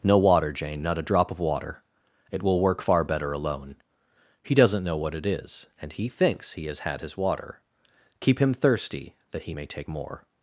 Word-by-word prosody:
"No 100 0 +7
water, 95 -6 +6
Jane, 75 +1 -6
not 85 +2 -1
a 80 - -3
drop - - +3
of - - -9
water! - - -3 0.5
It 95 - -4
will 95 -2 +3
work 95 0 +2
far - - +3
better 75 -2 -3
alone. 70 -2 -5 0.7
He 140 - 0
doesn't 105 -8 +6
know 85 -3 -2
what 75 0 -4
it 80 +5 -6
is, 100 - -4
and 75 0 -11
he 105 +8 -4
thinks 185 +7 0
he 80 -3 -9
has 75 - -4
had - - -4
his - - -10
water. - - -3 0.6
Keep 130 -1 +4
him 135 -1 +5
thirsty 120 - 0 0.2
that - - -8
he 80 - -9
may 75 -1 -9
take - - -10
more." 75 -3 -9
85 Hz, 205 wpm, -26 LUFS, 75-100 Hz, 0.7 s, No